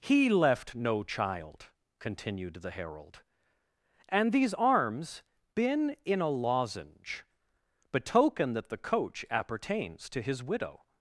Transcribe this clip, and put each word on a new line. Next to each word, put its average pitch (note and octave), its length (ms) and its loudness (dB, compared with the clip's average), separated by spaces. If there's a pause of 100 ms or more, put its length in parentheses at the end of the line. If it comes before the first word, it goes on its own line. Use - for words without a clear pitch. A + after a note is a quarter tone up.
"He C#4 280 4
left D#3+ 460 4
no A#2 280 0
child," F2 640 -4 (320)
continued F#2+ 560 -6
the F2+ 160 -8
herald, D#2+ 520 -12 (880)
"and G#3 240 2
these B3+ 220 2
arms, E3 720 0 (320)
been C#4+ 500 0
in G3 160 0
a D#3+ 80 0
lozenge, A#2+ 960 -2 (680)
betoken D#3 640 2
that A2+ 160 -4
the A2 80 -6
coach - 540 -4
appertains A2+ 800 -6
to C3 100 -4
his B2+ 220 -4
widow." B2 400 -6 (180)